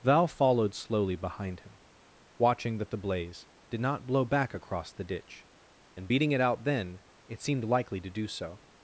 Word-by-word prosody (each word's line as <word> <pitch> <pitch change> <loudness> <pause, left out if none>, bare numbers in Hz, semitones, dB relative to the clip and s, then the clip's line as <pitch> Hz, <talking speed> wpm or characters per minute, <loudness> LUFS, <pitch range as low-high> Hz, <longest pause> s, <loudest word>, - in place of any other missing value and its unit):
Val 145 +7 +7
followed 125 -9 +4
slowly 105 -5 0
behind 90 0 -7
him, - - -22 0.6
watching 120 -2 +3
that 105 -1 -5
the 110 - -4
blaze 90 -4 -4 0.2
did 115 - -4
not 130 +1 -1
blow 130 0 +3
back 135 0 +2
across - - -7
the - - -8
ditch, - - -9 0.5
and 95 +1 -12
beating 145 +6 +4
it 140 - +4
out 125 -2 +3
then 100 -11 -1 0.3
it 115 -1 -11
seemed 140 -5 0
likely 120 -4 +1
to 95 +1 -10
do 110 +3 -4
so. - - -8
115 Hz, 185 wpm, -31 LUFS, 100-130 Hz, 0.6 s, Val